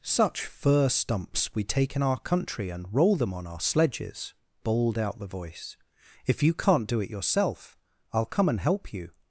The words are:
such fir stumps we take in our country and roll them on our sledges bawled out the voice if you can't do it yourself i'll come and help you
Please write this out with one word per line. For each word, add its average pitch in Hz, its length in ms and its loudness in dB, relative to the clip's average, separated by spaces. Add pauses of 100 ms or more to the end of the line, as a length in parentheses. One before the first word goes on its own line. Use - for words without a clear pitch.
such - 440 0
fir 143 440 2
stumps - 640 -4
we 107 100 -2
take 135 320 0
in 139 60 0
our 135 180 0
country - 500 -2
and 90 220 -8
roll 170 240 4
them 117 180 0
on 90 120 -8
our 85 140 -10
sledges - 760 -2 (300)
bawled 117 340 2
out 104 220 -2
the 104 80 -8
voice - 500 -10 (480)
if - 160 0
you 160 120 4
can't 156 340 2
do 117 120 0
it 98 100 -2
yourself 104 680 -2 (340)
i'll 113 140 2
come 190 240 2
and 113 100 0
help 160 320 0
you 87 200 -8 (200)